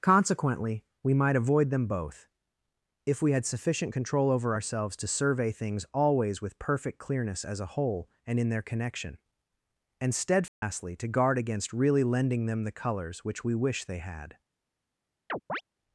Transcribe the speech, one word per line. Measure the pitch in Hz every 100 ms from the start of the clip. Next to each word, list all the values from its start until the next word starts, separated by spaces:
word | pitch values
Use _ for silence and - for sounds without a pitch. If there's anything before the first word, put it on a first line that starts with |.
Consequently | - 190 - 185 143 120 113 110 _ _
we | 131
might | 139 139
avoid | 135 120 147 143
them | 135
both | 113 98 76 - - _ _ _ _ _ _ _
if | - 139
we | 151
had | 139
sufficient | - 120 - 156 170
control | - 123 143 139
over | 131 120
ourselves | 110 - 113 107 -
to | 107
survey | - 143 127 113
things | 107 110 104 -
always | 135 147 139 107 95
with | 101 _
perfect | - 139 131 -
clearness | - 131 113 92
as | 82 101
a | 95
whole | - 139 92 - _ -
and | 120
in | 117
their | 113
connection, | - 113 117 - 78 - _ _ _ _ _ _ _ _
and | 127
steadfastly | 120 - 185 180 _ 107 - 90 87
to | 117
guard | 123 131 127
against | 117 107 -
really | 113 139 143
lending | 123 123 135 120 113
them | 113
the | 107
colours | - 123 104 85 87
which | 104 104
we | 120
wish | 113 131 120
they | - 90
had. | 92 80 73 - _ _ _ _ _ _ _ _ _ - - 762 _ _ _